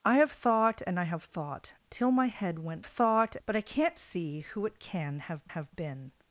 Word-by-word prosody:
"I 235 Hz, -, +6 dB
have 300 Hz, +1 st, +7 dB
thought, 225 Hz, -4 st, +4 dB
and 180 Hz, 0 st, 0 dB
I -, -, +2 dB
have 170 Hz, -1 st, -3 dB
thought, 150 Hz, -4 st, -8 dB, 0.2 s
till 250 Hz, +1 st, +2 dB
my 255 Hz, 0 st, +5 dB
head 190 Hz, -8 st, -3 dB
went 165 Hz, 0 st, -7 dB
thought, 225 Hz, -1 st, +4 dB
but 220 Hz, -, 0 dB
I 215 Hz, -, +2 dB
can't 320 Hz, +10 st, +1 dB
see 160 Hz, -, -5 dB
who 205 Hz, +8 st, -4 dB
it 220 Hz, -, -7 dB
can 145 Hz, -6 st, -5 dB
have 155 Hz, -1 st, -9 dB
have 160 Hz, -5 st, -9 dB
been." 135 Hz, -5 st, -8 dB
180 Hz, 210 wpm, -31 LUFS, 160-225 Hz, 0.2 s, have